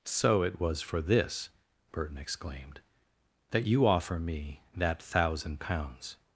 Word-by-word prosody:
"So 105 Hz, -4 st, +4 dB
it 90 Hz, 0 st, -2 dB
was 80 Hz, -3 st, -1 dB
for 85 Hz, -, -3 dB
this," 110 Hz, +9 st, +2 dB, 0.4 s
Burton 75 Hz, -3 st, -6 dB
exclaimed, 70 Hz, 0 st, -9 dB, 0.7 s
"that 115 Hz, +1 st, +2 dB
you 120 Hz, +5 st, +5 dB
offer 90 Hz, -1 st, +3 dB
me 75 Hz, -4 st, -7 dB
that 85 Hz, -2 st, 0 dB
thousand 80 Hz, -3 st, 0 dB
pounds!" 70 Hz, -8 st, -6 dB
80 Hz, 130 wpm, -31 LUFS, 75-90 Hz, 0.7 s, you